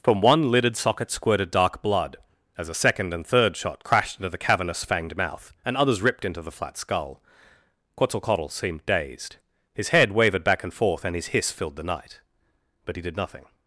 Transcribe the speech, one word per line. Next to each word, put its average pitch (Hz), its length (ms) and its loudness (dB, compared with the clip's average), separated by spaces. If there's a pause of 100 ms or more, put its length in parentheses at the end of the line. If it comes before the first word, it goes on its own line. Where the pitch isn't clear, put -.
From 107 160 4
one 135 300 6
lidded 120 260 2
socket - 360 -4
squirted 98 400 0
dark 92 320 2
blood. 92 340 -2 (400)
As 82 120 -8
a 82 60 -8
second 95 380 0
and 85 140 -8
third 113 300 4
shot - 260 -8
crashed - 360 2
into 95 100 -6
the 87 80 -8
cavernous 90 480 0
fanged 82 320 -4
mouth, 82 340 -6 (140)
and 123 100 -4
others 131 260 2
ripped 120 220 0
into 85 180 -6
the 80 100 -10
flat - 260 -10
skull, 76 420 -6 (760)
Quetzalcoatl 110 540 0
seemed 85 360 -6
dazed. 73 520 -4 (360)
His - 140 -6
head 110 240 4
wavered 98 320 2
back 98 180 2
and 92 100 -8
forth 92 320 0
and 87 120 -2
his 85 120 -6
hiss - 220 -2
filled 76 260 -8
the 78 80 -10
night, - 360 -8 (640)
but - 100 -4
he 87 60 -4
did 82 140 -6
nothing. 80 320 -6 (180)